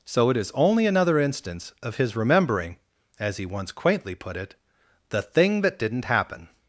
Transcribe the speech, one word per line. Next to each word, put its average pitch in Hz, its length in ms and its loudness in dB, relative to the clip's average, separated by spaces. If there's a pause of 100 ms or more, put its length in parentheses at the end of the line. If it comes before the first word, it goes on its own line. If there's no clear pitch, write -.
So 120 240 2
it 127 80 2
is 101 140 -4
only 214 340 2
another 185 340 2
instance 139 540 -4 (100)
of 113 140 -6
his 117 180 0
remembering, 113 640 2 (420)
as 104 180 -2
he 98 80 -6
once 95 280 -8
quaintly 160 420 -2
put 90 220 -10
it, 98 180 -10 (540)
"the 104 120 -2
thing 202 380 2
that 190 180 -2
didn't 117 280 -4
happen." 87 420 -2 (200)